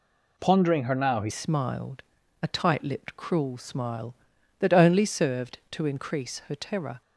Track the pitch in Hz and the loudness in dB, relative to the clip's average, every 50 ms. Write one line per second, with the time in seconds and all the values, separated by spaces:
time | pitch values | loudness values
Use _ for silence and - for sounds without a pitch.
0 | _ _ _ _ _ _ _ _ - - 185 190 185 170 165 151 123 123 135 131 | _ _ _ _ _ _ _ _ 2 4 4 6 6 4 2 0 0 -2 -2 0
1 | 135 135 127 110 98 107 - - - - 160 143 131 120 123 120 117 127 135 - | 0 0 0 -2 -4 -4 -6 -6 -4 -2 -2 0 -2 -2 -6 -6 -8 -10 -12 -16
2 | _ _ _ _ _ _ _ _ - - - - - 175 151 - - 143 135 - | _ _ _ _ _ _ _ _ -8 -6 -4 0 0 0 0 0 -2 -6 -6 -6
3 | _ - - - - - 185 165 143 131 123 120 - - - 143 123 120 117 117 | _ -16 -18 -14 -6 -2 -2 -2 -2 -2 -6 -10 -14 -10 -8 -6 -6 -6 -6 -8
4 | 113 117 - _ _ _ _ _ _ _ _ _ 196 185 175 180 170 170 175 196 | -10 -12 -14 _ _ _ _ _ _ _ _ _ 2 6 8 10 10 8 8 4
5 | 214 202 - - 170 135 127 127 123 120 - _ _ _ - - 160 147 139 131 | 2 0 0 -2 0 0 0 -4 -6 -8 -12 _ _ _ -8 -4 -4 -4 -4 -4
6 | - - - 151 127 - - - - - 151 - - - 208 196 156 127 123 123 | -6 -6 -6 -6 -6 -8 -12 -14 -10 -10 -10 -10 -8 -6 -6 -6 -6 -8 -10 -12
7 | _ _ _ | _ _ _